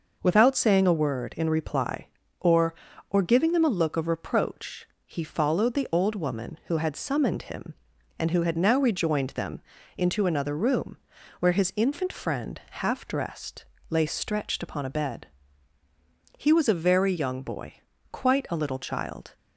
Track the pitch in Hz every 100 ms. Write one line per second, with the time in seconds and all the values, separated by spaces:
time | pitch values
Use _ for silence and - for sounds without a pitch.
0 | _ _ 180 208 247 262 220 196 190 165
1 | 147 131 120 - 160 160 - 139 123 -
2 | - _ _ _ 175 165 165 - - -
3 | _ 196 180 247 320 339 320 185 160 -
4 | 165 165 - 226 - - - - - _
5 | _ - 156 - 151 170 233 240 - 170
6 | 196 214 147 113 113 151 - 160 160 143
7 | - 285 254 147 - - - - _ _
8 | _ - 165 170 170 165 190 262 262 185
9 | 160 147 131 - 95 - _ - - -
10 | 180 - 190 156 143 147 226 233 - -
11 | _ - - - 180 175 190 - 247 285
12 | 370 - - 131 117 165 - - 196 254
13 | - 147 - - - - - _ - 160
14 | 156 - - 208 - - - 147 135 151
15 | 147 113 - _ _ _ _ _ _ _
16 | _ _ _ _ 294 320 294 170 170 185
17 | 196 175 135 127 131 - - - _ _
18 | _ - 254 269 - 165 151 131 - 131
19 | - - - _ _